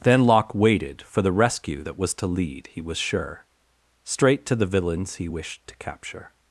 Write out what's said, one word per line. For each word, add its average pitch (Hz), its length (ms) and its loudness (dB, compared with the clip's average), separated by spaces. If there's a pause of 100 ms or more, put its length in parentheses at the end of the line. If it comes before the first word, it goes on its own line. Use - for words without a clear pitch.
Then 127 220 6
Locke 113 300 4
waited 101 480 2
for - 180 -2
the 95 100 2
rescue 90 520 0
that 80 180 -12
was 92 160 -2
to 98 140 -6
lead, 90 400 -4
he - 120 -12
was 80 180 -8
sure, - 480 -6 (580)
straight 143 420 2
to 131 80 0
the 110 120 2
villains 90 500 -2
he 85 120 -6
wished 82 420 -10
to - 80 -20
capture. - 580 -14 (160)